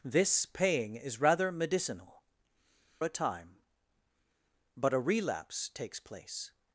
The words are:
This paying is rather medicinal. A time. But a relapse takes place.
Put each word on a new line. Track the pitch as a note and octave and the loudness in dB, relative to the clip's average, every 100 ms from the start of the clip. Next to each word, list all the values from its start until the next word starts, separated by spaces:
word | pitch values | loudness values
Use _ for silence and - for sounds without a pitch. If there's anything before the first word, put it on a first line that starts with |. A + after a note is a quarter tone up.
This | C3 C#3 G3 - - | 4 4 4 2 0
paying | - F#3 D3+ G#2+ | 0 2 2 -2
is | A2+ C3+ A2+ | -6 -10 2
rather | D3 E3 F#3 | 4 4 0
medicinal. | E3+ E3 F3+ E3+ F#2 - - _ _ _ _ _ _ _ _ | -2 0 0 -2 -8 -12 -20 _ _ _ _ _ _ _ _
A | E3 | -4
time. | - D3 F2 E2+ F#2 _ _ _ _ _ _ _ _ _ _ _ - | 0 -2 -2 -12 -20 _ _ _ _ _ _ _ _ _ _ _ -2
But | C3 | 2
a | C3 | 2
relapse | B2+ A3 F3+ E2+ - - - | 2 2 0 -4 -6 -8 -8
takes | - A#2 - | -8 -10 -10
place. | - G2+ - - - _ _ | -12 -14 -12 -12 -12 _ _